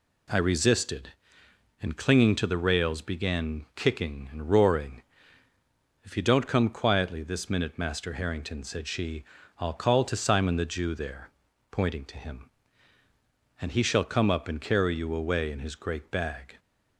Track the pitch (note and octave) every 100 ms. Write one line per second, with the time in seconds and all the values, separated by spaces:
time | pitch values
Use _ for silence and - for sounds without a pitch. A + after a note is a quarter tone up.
0 | _ _ - G2+ F2+ E2+ A#2+ A#2+ - C2+
1 | - _ _ _ _ _ _ _ G2+ D#2
2 | - C3+ A2+ G2+ F2 F2 F2+ F2+ E2 D#2+
3 | - F2+ F#2+ F2 D#2+ D#2 - - C3+ -
4 | E2 C#2+ C#2 D2+ D2+ G#2+ G2+ D#2+ C#2+ C2+
5 | _ _ _ _ _ _ _ _ _ _
6 | - - F#2+ C3 B2+ B2+ A2+ - A#2 G2
7 | F#2 E2 D#2 F2+ - F#2+ D#2+ - E2 -
8 | F2+ D#2 F2+ D#2+ D2+ D2+ C2+ E2+ D2+ -
9 | E2 D#2 - - - - F2 D#2+ B2+ B2+
10 | C3+ A2 - G2 F#2+ E2+ E2+ - E2+ D#2
11 | C#2 C2+ - _ _ _ _ - F2+ D2+
12 | C#2 D2 D#2 C2+ - _ _ _ _ _
13 | _ _ _ _ _ _ F2 A#2+ A2 A2+
14 | - - G#2+ E2+ - D#2 - G#2+ F#2 E2
15 | E2 E2 D#2+ F2 D#2 C#2+ D2 D2 - D#2
16 | - F#2 D#2+ C#2+ C2+ - _ _ _